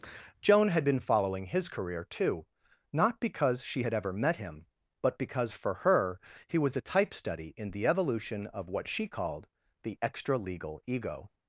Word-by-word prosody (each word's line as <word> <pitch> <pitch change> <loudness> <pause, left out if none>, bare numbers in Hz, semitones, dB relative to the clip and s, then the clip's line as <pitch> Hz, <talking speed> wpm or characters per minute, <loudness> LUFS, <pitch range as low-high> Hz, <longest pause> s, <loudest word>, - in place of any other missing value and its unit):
Joan 210 +1 +8
had 165 -6 +2
been 135 -2 +4
following 95 -3 +2
his 185 - 0
career, 90 - -5
too, - - -1 0.5
not 225 +8 +3
because 130 - +1
she 125 - -1
had 120 -2 0
ever 100 -3 -1
met 150 - +2
him, 80 -1 -11 0.3
but - - +2
because - - -2
for - - -2
her 90 0 +3 0.3
he 165 - +1
was 140 -4 +1
a - - 0
type 195 +2 +2
study 80 -2 -7
in 105 -2 -7
the 100 +2 -1
evolution 115 - +1
of 95 -4 -9
what - - -4
she 220 - 0
called - - -5 0.4
"the - - -6
extra 135 -2 0
legal 90 -7 -7
ego." 125 -2 -5
115 Hz, 180 wpm, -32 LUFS, -, 0.5 s, Joan